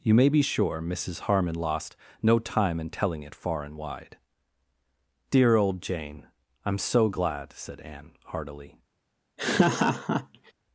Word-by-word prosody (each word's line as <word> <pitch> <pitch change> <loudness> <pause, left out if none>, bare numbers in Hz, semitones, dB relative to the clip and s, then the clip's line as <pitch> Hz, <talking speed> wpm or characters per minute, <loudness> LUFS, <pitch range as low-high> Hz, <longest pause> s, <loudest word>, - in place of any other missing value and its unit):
You 110 -1 +5
may 130 +4 +7
be 150 +1 +5
sure 85 - 0
Missus 90 +1 -4
Harmon 95 -5 +1
lost 80 -2 -3 0.3
no 115 +1 +6
time 105 -6 0
in 80 0 -6
telling 85 -3 -2
it 75 0 -14
far 80 -2 -4
and 75 +1 -12
wide." 75 0 -10 1.1
"Dear 125 -4 +6
old 95 -4 +1
Jane, 75 -6 -7 0.4
I'm 100 -1 -1
so 110 +1 +3
glad," 85 -8 -3
said - - -11
Anne 75 +1 -15
heartily. 70 -2 -10
85 Hz, 135 wpm, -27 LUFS, 75-105 Hz, 1.1 s, may